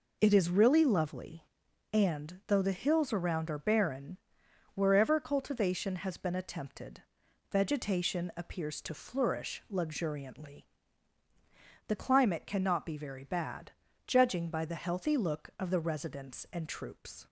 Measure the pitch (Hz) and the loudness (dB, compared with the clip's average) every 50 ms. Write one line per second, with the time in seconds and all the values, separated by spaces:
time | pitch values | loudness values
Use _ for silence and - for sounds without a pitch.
0 | _ _ _ _ 208 208 202 196 170 170 175 196 214 247 285 320 320 277 208 170 | _ _ _ _ 4 6 6 6 4 4 4 6 6 8 8 6 6 6 4 2
1 | 156 151 - 123 76 - - 165 _ _ _ _ _ _ _ _ _ _ - 214 | 2 0 -4 -10 -10 -10 -12 -16 _ _ _ _ _ _ _ _ _ _ 2 2
2 | 208 180 156 147 147 156 180 185 _ - 202 196 185 196 185 - - 277 320 320 | 2 2 2 -2 -6 -10 -12 -14 _ 0 2 2 2 0 -2 0 0 2 2 2
3 | 302 - 233 190 170 175 165 160 160 156 156 143 - 208 220 220 196 160 131 135 | 2 0 -2 -2 0 0 0 -2 -2 -4 -6 -4 0 2 2 2 2 0 -2 -6
4 | 139 147 180 - _ _ _ _ _ _ _ _ _ _ _ 196 196 196 196 196 | -10 -12 -14 -14 _ _ _ _ _ _ _ _ _ _ _ 2 4 6 6 6
5 | 220 247 311 302 - - 285 277 269 - 277 - 208 180 185 - - 196 185 170 | 6 6 4 0 2 0 -2 -2 0 -2 -2 0 0 0 0 -2 -4 -4 -6 -4
6 | - 185 175 - - 180 175 185 185 - - 160 139 135 _ - 110 - - - | -6 -6 -8 -4 -4 -4 -4 -4 -6 -6 -8 -8 -8 -8 _ -12 -12 -12 -12 -16
7 | - _ _ _ _ _ _ _ _ _ - 196 196 190 294 240 - - 196 180 | -20 _ _ _ _ _ _ _ _ _ 2 2 2 2 0 -2 0 0 0 0
8 | 180 - - 175 175 180 - - 170 - - - 151 151 - - - - 151 - | 0 -2 -2 -2 -4 -4 -6 -8 -10 -8 -6 -4 -4 -4 -6 -8 -8 -10 -10 -10
9 | - - - 262 262 180 127 - - - - - _ _ 202 185 170 156 151 - | -12 -6 0 0 2 2 0 -2 -4 -8 -10 -10 _ _ -4 -4 -2 -2 -4 -4
10 | 170 156 147 143 139 131 117 - 143 143 143 147 _ _ _ _ _ _ _ _ | -4 -4 -4 -6 -8 -12 -12 -14 -14 -14 -16 -18 _ _ _ _ _ _ _ _
11 | _ _ _ _ _ _ _ _ _ _ _ - - - - - _ - 214 - | _ _ _ _ _ _ _ _ _ _ _ -20 -20 -20 -20 -20 _ -6 -6 -6
12 | - - 254 277 262 208 175 - - - - 190 190 190 175 151 - - 151 147 | 0 4 4 4 6 4 2 -2 -4 -4 -2 0 0 2 0 0 -2 -6 -8 -6
13 | 151 139 135 131 139 _ 180 175 156 127 139 147 175 - _ _ _ _ _ _ | -8 -8 -10 -10 -8 _ -4 -2 -2 -4 -6 -10 -12 -16 _ _ _ _ _ _
14 | _ - - 247 254 247 - 175 170 165 156 160 160 151 165 - - 180 175 180 | _ 2 4 4 6 6 2 -4 -4 -2 -4 -4 -4 -4 -6 -6 -4 -4 -4 -2
15 | - 302 302 269 196 165 147 - _ - _ - 185 175 185 175 156 165 156 151 | 0 0 0 2 0 0 -2 -4 _ -20 _ -6 -2 0 0 0 0 -2 -4 -4
16 | - 156 139 143 135 135 127 - - - - 175 160 147 - - 123 120 - _ | -6 -8 -8 -8 -12 -12 -14 -16 -16 -8 -6 -6 -6 -6 -6 -8 -8 -10 -10 _
17 | _ - - - - _ | _ -18 -16 -16 -18 _